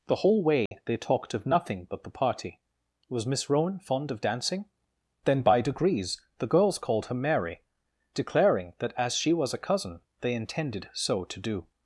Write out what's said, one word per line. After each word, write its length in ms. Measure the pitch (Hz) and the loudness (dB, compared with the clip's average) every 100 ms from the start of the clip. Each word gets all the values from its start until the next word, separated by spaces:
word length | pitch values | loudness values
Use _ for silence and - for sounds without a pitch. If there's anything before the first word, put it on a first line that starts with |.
| - | -2
The 100 | 123 | 2
whole 260 | 180 220 | 4 4
way 360 | 160 147 104 - | 4 2 0 -4
they 120 | - 117 | -4 -4
talked 360 | - 127 - | 0 -2 0
of 120 | 113 | -6
nothing 400 | 131 175 - 95 | 0 0 0 -8
but 180 | 90 95 | -6 -10
the 60 | 110 | -10
party. 500 | - 131 104 95 - _ _ _ _ _ | -2 -2 -2 -8 -14 _ _ _ _ _
Was 200 | 123 110 | -4 -2
Miss 220 | 135 - | -4 0
Rowan 300 | 143 170 190 | 0 0 -4
fond 300 | - 135 147 | -4 -4 -2
of 120 | 113 | -4
dancing? 440 | 107 120 - 190 208 _ _ _ _ _ | -2 -2 -4 -6 -8 _ _ _ _ _
Then 180 | - 135 | 0 4
by 180 | 120 107 | 6 4
degrees 580 | 131 131 175 143 90 - _ _ | 2 0 2 2 -2 -8 _ _
the 80 | 127 | 2
girls 320 | 160 202 - | 4 4 0
called 280 | - 110 - | -2 -2 0
her 80 | |
Mary, 460 | 123 139 147 85 - _ _ _ _ _ | -4 0 0 -2 -8 _ _ _ _ _
declaring 600 | - 113 147 196 113 87 - | -6 0 4 4 2 -2 -6
that 140 | 117 - | -4 -2
as 160 | 123 | -2
she 180 | - 160 | 0 2
was 220 | 165 131 | 2 0
a 60 | 120 | -2
cousin 420 | - 196 95 85 _ _ | -2 -2 -2 -12 _ _
they 120 | 127 | -4
intended 560 | 120 110 - 151 104 - | -2 -4 -4 -4 -6 -8
so 300 | - - 107 | -6 -2 -2
to 140 | 90 - | -2 -6
do. 280 | 110 101 82 _ | -4 -4 -6 _